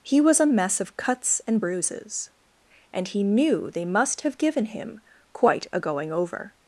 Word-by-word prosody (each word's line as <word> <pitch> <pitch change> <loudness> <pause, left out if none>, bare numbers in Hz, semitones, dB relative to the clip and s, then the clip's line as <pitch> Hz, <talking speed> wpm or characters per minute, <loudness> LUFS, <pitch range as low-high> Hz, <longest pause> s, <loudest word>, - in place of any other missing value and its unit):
He 280 +1 +3
was 315 +1 +7
a 310 - +5
mess 200 -9 +2
of 195 - -9
cuts 250 0 +1
and 225 -2 +1
bruises, 180 +3 -3 0.6
and 185 -1 -4
he 200 +1 -2
knew 230 +10 +2
they 170 +1 -6
must 210 +9 +1
have 295 -2 -3
given 310 -7 0
him 215 +1 -12 0.3
quite 240 - +2
a 185 - 0
going 155 -2 -4
over. 175 +4 -5
210 Hz, 180 wpm, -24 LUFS, 185-265 Hz, 0.6 s, was